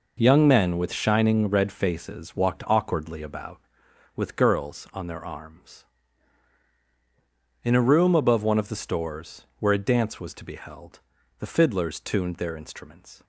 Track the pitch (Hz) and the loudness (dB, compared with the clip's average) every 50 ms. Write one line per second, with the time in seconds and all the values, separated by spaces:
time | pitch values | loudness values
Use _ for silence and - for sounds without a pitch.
0 | _ _ _ - 113 120 135 151 151 147 135 110 92 87 87 85 90 90 - - | _ _ _ 2 4 6 6 8 8 6 6 6 4 2 0 -2 -2 -4 -4 -2
1 | - 113 107 110 110 110 110 110 107 101 98 98 98 101 - - - 92 87 80 | 0 2 2 4 4 4 2 2 2 2 2 2 2 0 -2 -2 -2 -2 -2 -4
2 | - - 107 - 82 - - 101 92 92 - - - - 110 110 - - 92 80 | -8 -12 -12 -12 -14 -12 -4 -2 -2 -2 -2 -4 -2 2 2 2 2 0 -4 -4
3 | 78 82 82 78 78 73 73 73 - - - _ _ _ _ _ _ _ _ _ | -4 -8 -10 -10 -10 -10 -10 -12 -12 -12 -16 _ _ _ _ _ _ _ _ _
4 | _ _ _ - 101 - - - 127 117 98 80 71 73 73 - - - - 92 | _ _ _ -6 -6 -6 0 2 2 4 4 0 -2 -8 -12 -14 -18 -12 -10 -8
5 | 87 87 85 82 80 87 78 76 78 78 80 - _ - - - _ _ _ _ | -8 -8 -8 -8 -8 -10 -10 -10 -12 -16 -20 -20 _ -20 -20 -20 _ _ _ _
6 | _ _ _ _ _ _ _ _ _ _ _ _ _ _ _ _ _ _ _ _ | _ _ _ _ _ _ _ _ _ _ _ _ _ _ _ _ _ _ _ _
7 | _ _ _ _ _ _ _ _ _ _ _ _ _ 120 120 123 120 123 143 165 | _ _ _ _ _ _ _ _ _ _ _ _ _ 0 2 2 4 4 4 4
8 | 175 180 180 165 127 123 117 110 104 110 107 107 101 - 110 - - - 95 85 | 4 4 2 4 4 4 2 2 2 0 0 0 0 -2 -8 -10 -6 -6 -4 -4
9 | 82 80 76 78 78 - - - _ _ _ _ 110 104 101 101 101 - 123 120 | -4 -6 -8 -10 -14 -16 -20 -20 _ _ _ _ 0 0 0 2 0 0 2 2
10 | 113 107 - - 87 - - - - - 76 - - 78 76 76 76 82 - - | 0 -2 -6 -10 -12 -12 -12 -14 -14 -14 -14 -14 -14 -16 -16 -16 -18 -20 -20 -20
11 | _ _ _ _ _ _ _ _ - - - - 165 143 107 92 85 80 - - | _ _ _ _ _ _ _ _ -12 -4 2 2 2 2 2 -2 -2 -2 -6 -10
12 | _ - - 101 92 90 85 - 87 85 80 78 78 - - - - 76 80 90 | _ -4 -2 -2 -2 -2 -4 -6 -6 -8 -8 -10 -14 -14 -16 -16 -18 -18 -20 -20
13 | _ - - - _ | _ -20 -20 -20 _